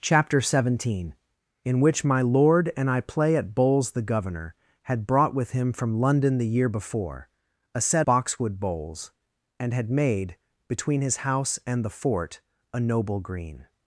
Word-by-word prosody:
CHAPTER 155 -4 +4
seventeen 120 - 0 0.5
IN 125 0 0
WHICH 155 +2 +4
MY 130 -3 +3
LORD 155 +7 +5
AND 135 0 -1
I 125 -1 +1
PLAY 155 +2 +1
AT 105 - -2
BOWLS 130 +1 +3
THE 125 - -4
Governor 95 -8 -5 0.3
had 120 -5 -4
brought 140 +5 +3
with 125 -5 -3
him 125 -1 -1
from 115 -1 -3
London 140 -1 +3
the 115 - -1
year 125 +3 +1
before, 105 -4 -7 0.5
a 125 - -2
set 155 +5 +3
boxwood 125 -5 0
bowls, 80 -4 -7 0.5
and 120 -1 -4
had 120 -2 -3
made, 110 -11 0 0.3
between 145 -2 -1
his 135 0 -1
house 135 0 0
and 125 -2 -2
the - - -3
fort, - - -4 0.3
a 120 - -4
noble 115 -4 -1
green. 85 -7 -11
125 Hz, 165 wpm, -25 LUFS, 110-135 Hz, 0.5 s, LORD